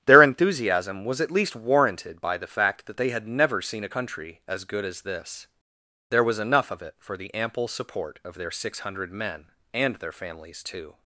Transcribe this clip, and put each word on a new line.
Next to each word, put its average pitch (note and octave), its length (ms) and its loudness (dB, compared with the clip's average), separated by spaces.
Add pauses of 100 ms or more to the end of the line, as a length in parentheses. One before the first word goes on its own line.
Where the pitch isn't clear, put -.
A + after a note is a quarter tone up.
Their C#3+ 180 12
enthusiasm G#2 800 2
was C3 160 -2
at D3+ 100 -4
least F#3+ 240 -2
warranted A2+ 680 0
by F2 160 -2
the F2 100 -10
fact G2+ 380 0
that G#2+ 120 -12
they B2+ 120 0
had A2+ 180 -6
never B2 340 0
seen G#2 220 -8
a G2 60 -8
country F#2+ 640 -8
as F#2+ 180 -6
good G#2 180 -4
as F#2 200 -8
this. F2 440 -10 (640)
There A#2+ 120 4
was A2+ 140 2
enough B2 320 2
of F#2+ 120 -8
it E2 180 -12
for - 180 -10
the F#2 160 -12
ample A#2 340 -4
support F2+ 560 -8
of F2+ 120 -12
their F2 160 -6
six - 280 -8
hundred F#2+ 320 -8
men F#2 340 -8 (280)
and C3 240 -2
their E2 140 -10
families, E2 520 -14
too. E2+ 320 -12 (180)